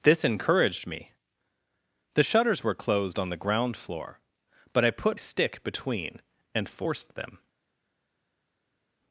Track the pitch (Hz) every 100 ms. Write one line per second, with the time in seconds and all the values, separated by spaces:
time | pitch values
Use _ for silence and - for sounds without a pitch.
0 | 147 165 135 104 - 185 120 - 92 80
1 | - _ _ _ _ _ _ _ _ _
2 | _ - 156 220 240 190 113 95 - 101
3 | 98 87 90 85 98 110 123 113 - 82
4 | 60 - _ _ _ _ _ 123 117 -
5 | 214 214 - - 147 - - - 135 110
6 | 80 - _ _ _ 110 101 - 165 151
7 | - - - 95 _ _ _ _ _ _
8 | _ _ _ _ _ _ _ _ _ _
9 | _